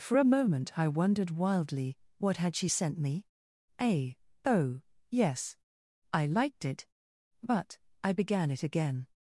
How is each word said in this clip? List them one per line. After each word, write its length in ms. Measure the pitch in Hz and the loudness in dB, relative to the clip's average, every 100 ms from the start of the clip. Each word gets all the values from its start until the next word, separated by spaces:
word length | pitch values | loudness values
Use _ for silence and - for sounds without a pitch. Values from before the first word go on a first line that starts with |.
For 160 | - 262 | 2 4
a 80 | |
moment 560 | 262 269 247 139 139 - | 6 4 4 0 -2 -2
I 80 | 160 | 0
wondered 440 | 147 190 208 185 | 2 2 2 0
wildly 680 | 160 185 190 151 139 131 - - _ | -2 0 0 -2 -4 -6 -8 -20 _
what 180 | 196 185 | -2 0
had 180 | 175 | -2
she 140 | - 180 | -2 -2
sent 320 | - 160 160 | -2 -2 -2
me?" 260 | 143 160 - _ _ _ _ - | -2 -4 -8 _ _ _ _ -4
a 360 | 247 165 127 - - _ | 0 0 -2 -8 -20 _
Oh, 380 | 277 214 135 127 _ - _ | 0 2 0 -4 _ -20 _
yes. 460 | 247 190 127 - - _ _ _ _ _ | 0 0 0 -10 -14 _ _ _ _ _
I 120 | 165 147 | -2 2
liked 380 | 185 285 _ | 2 0 _
it. 220 | 139 - - _ _ _ _ _ | -6 -6 -12 _ _ _ _ _
But" 380 | 226 214 - - _ - | -2 -2 -2 -16 _ -4
I 80 | 190 | -2
began 380 | 196 190 196 156 | 0 0 0 0
it 100 | 131 | -2
again. 460 | 151 165 151 131 127 _ | -2 0 0 -2 -8 _